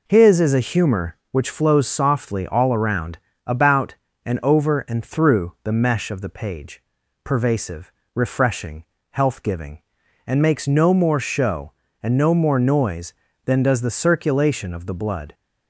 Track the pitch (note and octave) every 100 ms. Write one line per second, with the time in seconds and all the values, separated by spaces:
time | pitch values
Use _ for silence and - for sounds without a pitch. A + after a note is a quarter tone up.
0 | _ G#3+ A3 F3 D#3+ C3+ A#2 E3+ E3+ G#2
1 | E2 - _ C3 B2 - D#3 D3 B2+ -
2 | C#3 C#3+ - F#2+ F2+ A#2 C3 A2+ A2 F#2+
3 | D#2+ E2 _ _ - B2 C#3+ C#3 B2 -
4 | _ _ A#2+ A#2+ C3+ D3+ D3 C#3+ - A#2
5 | - - D#3+ A2+ E2+ _ G#2+ A2+ B2 A2+
6 | - G2 G2 - G#2+ E2 D#2+ - _ _
7 | _ _ - A2+ A#2+ A2+ - D#2+ - _
8 | _ - A#2+ - B2+ - E2 D#2 - _
9 | _ - C3+ - - F2+ D2 D2 _ _
10 | _ _ - C3+ D#3 D#3 - C#3+ E3+ F#3
11 | E3+ D3 - - A#2+ D#2+ C#2+ _ _ _
12 | A2 B2+ D3+ E3+ D#3 C3 B2+ D3 A#2 E2+
13 | E2+ _ _ _ - C3 C3 B2 A#2+ -
14 | E3+ E3+ D#3 C3+ D3 - F#2 F2 F2+ F2+
15 | G#2+ F2+ D2 - _ _